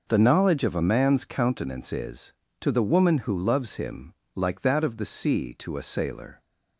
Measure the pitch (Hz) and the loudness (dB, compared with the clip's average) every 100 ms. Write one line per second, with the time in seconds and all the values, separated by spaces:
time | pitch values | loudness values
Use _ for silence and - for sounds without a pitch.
0 | _ 107 110 165 196 160 113 82 87 117 | _ 4 6 6 4 2 0 2 2 4
1 | 135 135 - - 123 127 67 65 - 71 | 4 2 0 -2 0 0 -6 -6 -6 -6
2 | 58 62 - _ _ _ 151 120 104 175 | -6 -10 -18 _ _ _ -2 0 2 4
3 | 185 151 113 92 98 139 120 - 62 58 | 4 2 0 -2 0 0 -4 -8 -8 -8
4 | 73 _ _ - 92 92 127 147 151 113 | -14 _ _ -4 -4 0 0 0 -2 -4
5 | 104 - 151 110 64 - - 71 - - | -8 -4 0 0 -2 -10 -8 -6 -6 -4
6 | 73 57 57 - _ _ _ | -4 -6 -14 -18 _ _ _